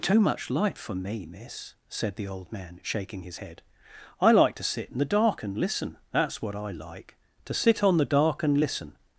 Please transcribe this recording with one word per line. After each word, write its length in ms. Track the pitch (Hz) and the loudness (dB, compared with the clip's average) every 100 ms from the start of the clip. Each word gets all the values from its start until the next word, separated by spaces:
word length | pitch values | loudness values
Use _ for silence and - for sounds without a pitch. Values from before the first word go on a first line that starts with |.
"Too 180 | - 214 | 4 4
much 300 | 185 - - | 4 0 -2
light 280 | 131 202 - | 0 0 -4
for 160 | - | -6
me, 320 | 95 92 110 82 | -4 -4 -6 -8
miss," 480 | 90 117 - - _ _ | -12 -12 -12 -14 _ _
said 280 | - 107 | -4 -4
the 120 | 95 98 | -2 -6
old 240 | 95 90 | -6 -8
man, 280 | 101 90 87 | -10 -10 -10
shaking 420 | - 107 95 92 | -6 -6 -6 -8
his 180 | 90 - | -10 -12
head. 260 | 92 82 _ _ - - - - | -12 -14 _ _ -20 -20 -20 2
"I 100 | 202 | 6
like 240 | 220 131 | 8 6
to 80 | - | 2
sit 280 | - - 101 | -6 -4 -6
in 80 | 120 | -2
the 60 | |
dark 380 | 143 208 220 - | 0 2 2 0
and 140 | 104 101 | -4 -2
listen, 400 | 190 - 85 - _ | -2 -2 -6 -8 _
that's 300 | 135 151 - | -2 -2 -4
what 140 | 104 | -4
I 160 | 101 104 | -4 -6
like, 460 | 87 85 87 - _ _ _ | -8 -10 -12 -16 _ _ _
to 80 | - | -6
sit 300 | - 233 220 | 2 4 6
on 140 | 202 175 | 4 4
the 80 | |
dark 380 | 143 139 160 147 | 4 4 4 2
and 160 | 147 143 | 2 2
listen." 360 | 147 - 73 - _ | 2 -2 -10 -16 _